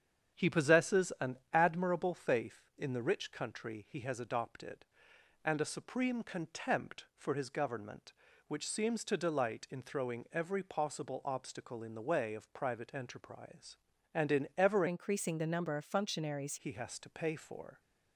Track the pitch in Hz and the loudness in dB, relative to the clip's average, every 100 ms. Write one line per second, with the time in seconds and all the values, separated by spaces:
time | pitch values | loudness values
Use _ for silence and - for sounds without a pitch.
0 | _ _ _ - 180 170 139 160 - 196 | _ _ _ 2 4 4 8 8 8 2
1 | 180 - 131 127 _ 160 175 170 180 175 | 2 -2 -4 -4 _ 6 6 4 0 2
2 | 185 170 - 123 113 - _ - 139 123 | 0 -2 2 2 2 -12 _ -6 -2 0
3 | 120 - - - 127 - 120 110 101 147 | 0 0 -2 -6 -6 -6 -8 -8 -10 -6
4 | 131 117 120 123 113 - - - - _ | -4 -4 -2 -2 -2 -8 -12 -12 -18 _
5 | - - - _ 156 156 151 - - 247 | -20 -20 -20 _ 0 2 0 -4 -6 0
6 | 254 240 - 185 160 - - 180 - - | 0 0 -4 -6 -6 -6 0 0 0 -14
7 | - _ - 139 131 156 143 117 104 - | -20 _ -2 -2 -2 -2 -2 -2 -8 -14
8 | - _ - - _ 151 - - 214 226 | -16 _ -20 -20 _ -6 -4 0 0 0
9 | - 185 175 147 120 113 - 131 - 143 | -2 0 2 2 0 -2 -10 -10 -4 -2
10 | 123 117 113 165 165 196 190 - 151 - | -2 -4 -4 -6 -2 -4 -2 -2 -2 -2
11 | 143 131 - 131 - - - 120 113 110 | -6 -4 -2 -4 -4 -12 -8 -8 -6 -6
12 | 120 165 110 107 - - 135 113 113 143 | 2 2 2 -4 -10 -4 -2 -2 -6 -8
13 | 123 117 - 113 117 - - - _ _ | -8 -12 -14 -14 -14 -16 -20 -20 _ _
14 | _ 165 147 147 - - 190 208 170 175 | _ 0 4 4 2 4 6 6 2 0
15 | - 202 - 160 160 170 175 147 - 196 | -2 0 0 -2 0 0 0 -4 0 0
16 | 208 - 156 143 139 - 151 127 113 - | 0 -2 -2 -4 -6 -8 -8 -8 -8 -10
17 | - - 160 156 - - - - _ _ | -14 -4 -4 -4 -10 -12 -14 -18 _ _
18 | _ | _